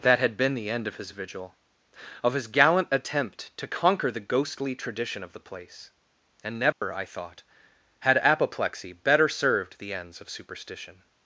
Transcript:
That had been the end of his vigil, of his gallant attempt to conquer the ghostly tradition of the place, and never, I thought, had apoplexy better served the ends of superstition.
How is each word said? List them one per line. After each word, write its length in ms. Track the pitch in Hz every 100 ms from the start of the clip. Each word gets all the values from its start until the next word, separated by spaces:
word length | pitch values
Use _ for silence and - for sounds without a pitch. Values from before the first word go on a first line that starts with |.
That 180 | 127 120
had 180 | 127 107
been 180 | 135
the 140 | 131 104
end 180 | 117 104
of 80 |
his 160 | - 98
vigil, 440 | 98 95 95 92 _ _ _ _ - - -
of 100 | 123
his 140 | 135 110
gallant 400 | 123 143 180 175
attempt 640 | 135 - 147 117 - - -
to 100 | -
conquer 420 | - 170 190 135
the 100 | 110
ghostly 540 | 101 127 147 - 139
tradition 500 | 127 - 110 120 104
of 100 | 90
the 60 | -
place, 520 | - 92 90 - - _ _ _ _ _
and 140 | 110 113
never, 340 | 131 - 95
I 140 | 90
thought, 380 | 95 - 87 87 _ _ _ _ _ _
had 180 | 131 127
apoplexy 760 | - 156 151 - 98 - 92
better 360 | 87 135 147 156
served 480 | - 135 110 92 -
the 160 | 101
ends 260 | 95 87 87
of 100 | 98
superstition. 760 | - - - - 92 - 92 _ _